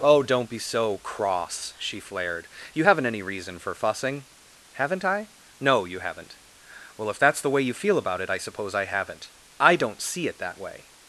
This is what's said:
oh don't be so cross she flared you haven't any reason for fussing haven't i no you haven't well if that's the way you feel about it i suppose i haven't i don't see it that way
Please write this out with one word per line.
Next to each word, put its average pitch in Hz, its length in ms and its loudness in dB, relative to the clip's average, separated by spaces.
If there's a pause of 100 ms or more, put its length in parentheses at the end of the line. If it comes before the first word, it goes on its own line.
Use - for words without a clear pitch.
oh 143 200 8
don't 123 260 2
be 117 100 -8
so 110 380 0
cross - 800 -4
she - 220 -8
flared 87 480 -6 (260)
you 160 120 0
haven't 165 220 6
any 110 160 0
reason 92 380 -8
for 92 140 -6
fussing 131 520 -2 (460)
haven't 180 320 -2
i 208 260 -2 (300)
no 131 240 4
you 90 160 -10
haven't 85 380 -10 (580)
well 107 140 -4
if 101 100 -8
that's 143 220 4
the 143 80 0
way 139 120 2
you 123 120 0
feel 196 240 0
about 92 240 -2
it 92 80 -6
i 95 80 0
suppose 101 360 -8
i 98 120 0
haven't 92 460 -6 (280)
i 143 160 8
don't 123 260 -2
see 165 260 -4
it 90 100 -6
that 90 200 -8
way - 340 -12 (160)